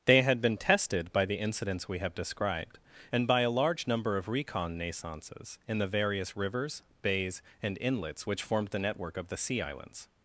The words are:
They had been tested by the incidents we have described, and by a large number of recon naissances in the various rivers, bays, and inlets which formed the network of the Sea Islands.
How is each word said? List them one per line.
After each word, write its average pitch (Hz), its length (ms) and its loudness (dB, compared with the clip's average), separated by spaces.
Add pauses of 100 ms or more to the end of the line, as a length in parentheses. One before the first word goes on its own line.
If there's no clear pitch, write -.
They 131 180 10
had 127 180 4
been 117 160 4
tested 95 560 2
by 98 120 6
the 98 120 -2
incidents 101 500 -2
we 92 120 -4
have 90 160 -4
described, 90 640 -4 (320)
and 120 160 2
by 123 140 6
a 120 80 4
large 147 360 0
number 113 300 2
of 95 140 -2
recon 92 480 -2
naissances 82 800 -8 (100)
in 110 100 -2
the 101 100 0
various 101 500 -2
rivers, 120 440 -4 (200)
bays, 95 400 0 (200)
and 101 200 -2
inlets 101 440 -4
which 101 200 -2
formed 107 240 0
the 101 100 -2
network 95 400 -2
of 87 120 -6
the - 100 -4
Sea 120 240 -2
Islands. - 480 -10 (160)